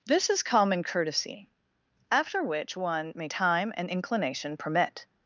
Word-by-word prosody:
This 360 - +3
is 395 - +3
common 200 -6 +4
courtesy. 170 +4 -2 0.6
After 390 - +3
which 155 - -3
one 165 -3 -3
may 160 -2 -8
time 180 +6 +1
and 175 +1 -5
inclination 180 - -3
permit. 155 +3 -1
180 Hz, 135 wpm, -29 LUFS, 160-215 Hz, 0.6 s, common